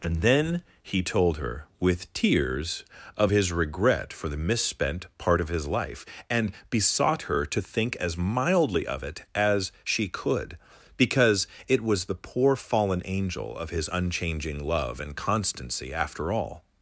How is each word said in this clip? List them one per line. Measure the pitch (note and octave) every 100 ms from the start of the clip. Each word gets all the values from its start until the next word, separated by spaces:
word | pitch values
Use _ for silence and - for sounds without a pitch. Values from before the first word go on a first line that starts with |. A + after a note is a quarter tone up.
And | E2+ E2
then | G#2 C#3 D#3+ E3+ - _
he | - F#2
told | F2+ G2+ F2 D2+
her, | B1 C2 - _
with | F2+ F2 -
tears, | - A3 F2 C2 C2 E2+ - - - - -
of | G#2
his | G#2 F#2
regret | E2+ D#2+ E2 A2+ D#2 -
for | - D#2+
the | D2
misspent | D#2+ A#2 - - C#2+ F2 - -
part | - E2+
of | D#2
his | E2 D2
life, | G#2+ D2 - - - -
and | A#2+ G#2+ - -
besought | A2+ G2+ - C#3+ D#3+
her | - C#2+
to | D2 -
think | F#2 - A#2 -
as | F2+ E2
mildly | F2+ B2 C#3+ F#3 C#3+ F2 -
of | C2
it | C#2+ - -
as | G#2 G#2 G2+ F#2+ -
she | - - G2
could, | - C#3+ B2+ - - _ - -
because | - B2 C3+ A#2+ G2+ - - -
it | C3
was | A2+ G2
the | F2+
poor | F#2 - B2 C3+
fallen | C3 - A2+ G2+ F2+
Angel | E2 F#2+ F#2+ D#2+ A1 A1+
of | E2
his | E2+ D#2
unchanging | F2+ F2+ - E2+ D#2 D#2 D2
Love | D2 E2 B1+ B1
and | D2 C#2+
Constancy | - G#2+ G2 - B1+ - B1+
after | D#2 D#2 - D#2
all. | A2 E2 E2 _ _